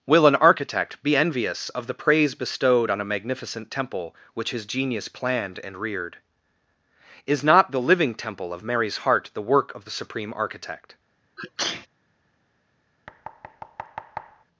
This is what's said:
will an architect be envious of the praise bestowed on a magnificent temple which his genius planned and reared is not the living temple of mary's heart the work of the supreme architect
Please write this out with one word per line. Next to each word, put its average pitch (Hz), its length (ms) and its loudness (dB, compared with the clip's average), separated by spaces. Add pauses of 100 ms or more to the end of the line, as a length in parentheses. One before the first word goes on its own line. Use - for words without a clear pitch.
will 151 180 6
an 143 100 8
architect 143 680 2
be 147 120 2
envious 131 540 -2
of 120 160 -8
the 123 80 -6
praise 151 400 2
bestowed 120 580 2
on 101 120 0
a 101 100 -4
magnificent 107 580 -6
temple 101 460 -6 (160)
which - 200 -6
his 113 120 -6
genius 127 460 -4
planned 110 520 -4
and 98 140 -12
reared 92 420 -6 (1080)
is 139 180 0
not 160 280 6
the 131 100 -2
living 147 320 2
temple 92 400 -8
of 92 100 -10
mary's 113 360 -2
heart 120 360 0
the 110 60 -4
work 131 340 2
of 107 100 -16
the 107 60 -18
supreme - 440 -8
architect - 600 -8 (3750)